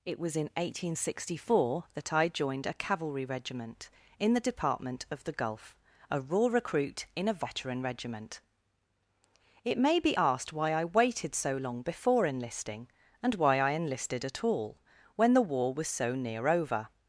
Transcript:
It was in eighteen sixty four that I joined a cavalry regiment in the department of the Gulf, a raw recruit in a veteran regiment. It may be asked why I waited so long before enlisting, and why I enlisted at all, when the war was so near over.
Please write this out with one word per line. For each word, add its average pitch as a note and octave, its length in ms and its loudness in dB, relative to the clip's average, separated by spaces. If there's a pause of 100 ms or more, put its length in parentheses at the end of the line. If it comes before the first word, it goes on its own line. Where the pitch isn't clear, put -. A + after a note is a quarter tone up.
It - 160 -6
was E3 160 -2
in D#3 220 0
eighteen E3+ 380 -4
sixty - 480 -4
four E3 400 4 (100)
that - 180 -8
I D#3+ 160 4
joined C#3 380 -2
a - 80 -4
cavalry D#3 500 -4
regiment B2+ 680 -8 (280)
in G#3+ 140 4
the B3 60 4
department C3 720 -2
of C#3+ 140 -8
the E3 60 -2
Gulf, A2+ 460 -6 (320)
a C#3+ 100 0
raw E3+ 280 2
recruit A3 580 0 (100)
in F3+ 120 0
a A3 60 2
veteran B2+ 500 -4
regiment. A#2+ 580 -8 (1200)
It - 140 -2
may D4+ 220 4
be D#4+ 180 2
asked C#3 380 2
why D#3 180 0
I D#3+ 140 2
waited A3 500 2
so C3+ 220 -2
long B2 240 -4
before A3+ 440 2
enlisting, A#2+ 640 -6 (340)
and A#3+ 140 0
why C#3 240 4
I C#3 120 2
enlisted C3+ 520 -4
at - 180 -6
all, D3 360 0 (400)
when A#3+ 160 6
the B3 140 6
war C3 260 2
was D#3 160 -4
so B2+ 260 -2
near A#2+ 320 -4
over. C#3+ 420 0 (200)